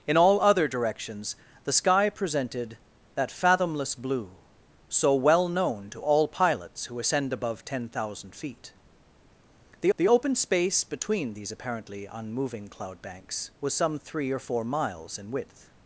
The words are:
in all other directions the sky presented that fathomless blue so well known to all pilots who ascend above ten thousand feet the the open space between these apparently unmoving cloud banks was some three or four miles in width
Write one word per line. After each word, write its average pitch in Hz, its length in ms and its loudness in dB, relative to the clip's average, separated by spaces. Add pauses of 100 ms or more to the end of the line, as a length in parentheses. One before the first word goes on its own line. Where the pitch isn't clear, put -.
in 151 100 4
all 190 240 6
other 190 260 6
directions 113 680 -4 (280)
the 139 100 -2
sky 196 360 4
presented 127 720 -4 (360)
that 131 160 -2
fathomless 175 640 2
blue 120 440 -4 (500)
so 139 260 4
well 156 320 6
known 151 420 -2
to 107 120 -10
all 151 260 4
pilots 135 580 0
who 120 140 -8
ascend 139 320 0
above 117 320 -4
ten 123 240 -6
thousand 107 480 -8
feet - 400 -12 (1040)
the 196 160 2
the 185 140 2
open 240 260 4
space 185 480 0
between 147 500 -4
these 101 200 -10
apparently 104 540 -8
unmoving 110 600 -6
cloud 95 320 -12
banks - 500 -12 (100)
was 143 120 -2
some 156 260 0
three 139 320 -4
or 135 100 -2
four 117 240 -2
miles 113 520 -4
in 104 140 -12
width - 400 -8 (140)